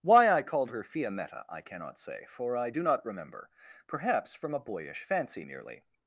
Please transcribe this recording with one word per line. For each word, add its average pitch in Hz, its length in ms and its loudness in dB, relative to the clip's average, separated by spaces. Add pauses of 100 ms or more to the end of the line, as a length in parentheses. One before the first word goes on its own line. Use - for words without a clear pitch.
Why 226 280 10
I 160 100 6
called 131 300 0
her 117 120 -6
Fiammetta 98 640 -6
I 80 140 -10
cannot 82 380 -12
say, - 280 -10
for 123 300 -4
I 120 140 -2
do 147 120 -4
not 156 220 4
remember; 90 460 -10 (360)
perhaps - 480 -2
from 147 200 -6
a 139 60 -4
boyish 85 440 -8
fancy, 139 400 -4
merely. 64 460 -14 (180)